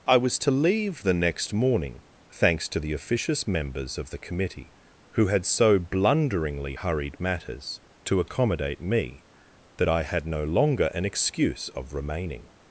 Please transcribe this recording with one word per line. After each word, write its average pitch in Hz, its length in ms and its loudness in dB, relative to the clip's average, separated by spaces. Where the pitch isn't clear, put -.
I 131 120 6
was 123 220 2
to - 120 2
leave 185 520 0
the 95 100 4
next 85 400 0
morning, 101 480 0
thanks 85 360 4
to - 100 -2
the 76 120 -2
officious - 560 -2
members 69 500 -4
of 71 120 -8
the 71 80 -10
committee, 87 560 -6
who 107 160 4
had 95 180 2
so 110 320 6
blunderingly 90 1000 0
hurried 73 460 -4
matters 87 640 -6
to 95 160 2
accommodate 80 600 0
me 85 440 -2
that 90 120 2
I 82 160 2
had 78 240 -2
no 78 160 -2
longer 95 500 2
an 90 120 -2
excuse - 640 -2
of 65 240 -10
remaining. 73 560 -6